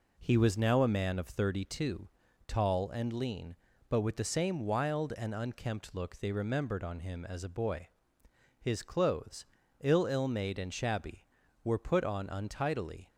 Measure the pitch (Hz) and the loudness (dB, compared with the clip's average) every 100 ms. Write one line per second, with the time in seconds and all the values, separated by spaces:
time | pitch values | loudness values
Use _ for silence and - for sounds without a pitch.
0 | _ _ - 120 113 101 113 123 127 101 | _ _ 4 6 6 6 4 6 6 4
1 | 95 92 87 - 101 95 95 - 151 90 | 2 0 -4 0 0 0 -6 -4 -4 -4
2 | 98 _ _ _ - 113 101 92 98 117 | -10 _ _ _ -4 2 4 4 0 -2
3 | 117 117 127 92 85 87 _ _ _ 123 | -2 -2 -4 -4 -10 -14 _ _ _ 2
4 | 107 - 110 160 180 175 104 110 147 151 | 2 -2 -2 0 0 0 0 2 2 0
5 | 156 - 113 107 120 - 120 107 - 92 | -2 -4 -4 -4 -4 -4 -4 -4 -6 -6
6 | 90 - 101 101 104 135 135 98 87 85 | -6 -4 -2 0 0 0 -2 -4 -4 -6
7 | 90 87 85 90 90 90 113 80 85 _ | -6 -8 -6 -8 -6 -2 -2 -2 -8 _
8 | _ _ _ _ _ _ 131 110 - - | _ _ _ _ _ _ -2 -2 -4 2
9 | 175 80 - - - _ _ _ 139 170 | 2 2 -6 -16 -18 _ _ _ 4 4
10 | 135 135 135 113 98 98 92 - 120 104 | 4 0 0 0 0 -2 -4 -2 -2 -2
11 | 80 87 _ _ _ _ 113 113 - 180 | -4 -14 _ _ _ _ -2 0 2 2
12 | - 101 98 98 104 - 143 147 82 85 | 2 -4 -4 -4 -6 -2 -2 -2 -6 -10
13 | - | -16